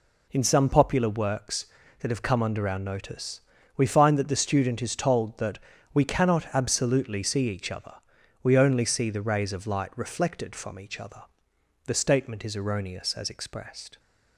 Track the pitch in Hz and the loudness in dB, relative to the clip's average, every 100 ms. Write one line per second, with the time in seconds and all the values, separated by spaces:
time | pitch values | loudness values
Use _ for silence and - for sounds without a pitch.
0 | _ _ _ 139 120 147 135 151 135 135 | _ _ _ -2 2 4 6 6 6 2
1 | 113 107 101 107 - - - _ - _ | 0 0 -2 -4 -6 -10 -10 _ -20 _
2 | 123 117 - 123 110 107 101 95 98 98 | -6 -4 0 2 2 0 -2 -4 -6 -8
3 | - - - - _ _ _ - 135 156 | -10 -12 -12 -14 _ _ _ 0 4 6
4 | 147 147 139 135 - 143 127 117 120 - | 6 4 0 -2 2 2 2 -2 -4 -2
5 | 139 120 110 - 107 92 - - _ 143 | 2 2 0 -4 -6 -6 -18 -20 _ 0
6 | 135 - 180 165 - 139 123 - 123 131 | 2 2 2 2 0 -2 0 0 2 2
7 | 117 101 98 143 123 90 - 95 - - | 0 -4 -2 0 -2 -4 -8 -10 -12 -20
8 | _ _ _ _ 131 131 139 127 117 - | _ _ _ _ 4 6 6 4 0 0
9 | 113 104 107 104 101 95 107 98 92 - | -2 -2 -2 0 0 -4 -4 -4 -4 -8
10 | 117 - 175 - 95 - 101 95 98 - | -10 -2 -4 -4 -12 -10 -12 -14 -14 -14
11 | 107 - - _ _ _ _ _ - 117 | -14 -18 -20 _ _ _ _ _ -6 -2
12 | - 139 127 110 110 104 101 104 95 92 | 2 2 0 -10 -8 -4 -2 -4 -4 -8
13 | - - 101 - - 110 - - - - | -6 -6 -8 -10 -12 -12 -14 -16 -18 -20
14 | _ _ _ | _ _ _